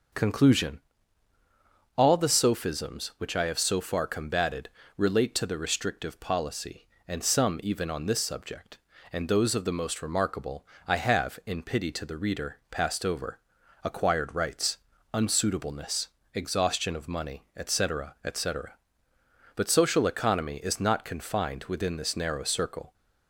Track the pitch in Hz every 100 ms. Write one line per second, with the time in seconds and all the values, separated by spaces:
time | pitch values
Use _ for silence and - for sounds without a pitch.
0 | _ - 107 - 139 110 80 - _ _
1 | _ _ _ _ _ _ _ _ _ -
2 | 135 170 160 - 123 117 92 76 69 65
3 | - _ 87 95 85 82 - 95 - 92
4 | 78 - 76 87 82 76 - - - -
5 | 98 104 120 - 98 85 80 - 98 -
6 | 80 - - 90 73 - - - _ _
7 | - 85 - - 120 82 101 95 85 76
8 | 82 117 - - - - _ - _ -
9 | - 87 85 101 117 113 92 87 82 -
10 | 80 90 95 - - 71 _ - - 87
11 | 123 107 65 - - 87 - 123 82 -
12 | 76 78 101 80 73 - _ - 82 -
13 | 95 80 65 - _ _ _ _ - -
14 | 95 82 71 80 78 - - - _ _
15 | _ 110 110 - 107 90 - 71 - -
16 | - _ _ 104 87 98 90 - - 80
17 | 76 85 76 69 _ - - - 95 76
18 | 71 - - - 90 69 - - _ _
19 | _ _ _ _ - - - - 165 160
20 | 98 - 117 92 78 71 95 - 101 110
21 | - 82 - 107 82 67 - 90 92 82
22 | 76 - 82 73 69 - 85 - - _
23 | _ _